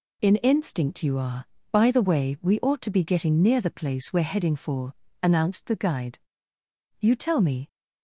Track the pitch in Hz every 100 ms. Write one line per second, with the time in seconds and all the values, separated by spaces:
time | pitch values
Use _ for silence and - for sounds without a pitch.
0 | _ _ 202 208 254 294 - - 143 -
1 | 147 135 127 123 - - _ 208 233 247
2 | 185 156 135 139 180 214 262 285 - 185
3 | 165 175 160 156 196 254 180 - 147 131
4 | - 180 156 196 175 147 - 135 127 -
5 | - _ 175 170 160 - - 220 190 135
6 | 123 - _ _ _ _ _ _ _ _
7 | 214 247 - 311 170 127 143 _ _ _